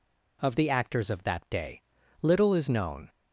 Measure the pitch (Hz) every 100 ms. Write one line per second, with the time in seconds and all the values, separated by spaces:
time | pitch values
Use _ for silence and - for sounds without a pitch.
0 | _ _ _ _ 139 120 156 131 120 127
1 | 104 95 - 85 _ 92 76 - _ _
2 | _ _ 156 185 208 180 139 117 87 71
3 | - _ _